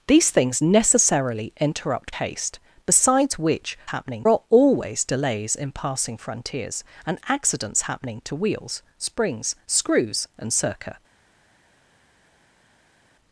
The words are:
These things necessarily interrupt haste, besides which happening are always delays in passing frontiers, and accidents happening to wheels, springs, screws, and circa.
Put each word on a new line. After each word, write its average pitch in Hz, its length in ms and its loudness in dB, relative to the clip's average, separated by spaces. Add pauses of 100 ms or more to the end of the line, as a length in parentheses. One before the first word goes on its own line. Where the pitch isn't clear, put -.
These 311 240 6
things 127 300 2
necessarily 151 960 4
interrupt 147 560 -4
haste, - 460 -8 (260)
besides 269 520 4
which - 480 -2
happening 120 420 -8
are 226 120 4 (100)
always 233 540 4
delays 123 520 -2
in 139 160 -8
passing 127 460 -6
frontiers, 117 680 -8 (220)
and 170 120 -4 (100)
accidents - 540 -2
happening 123 440 -10
to 143 100 -6
wheels, 165 460 -6 (160)
springs, 147 580 -4 (100)
screws, 143 600 -2 (100)
and 117 140 -6
circa. - 460 -6 (2250)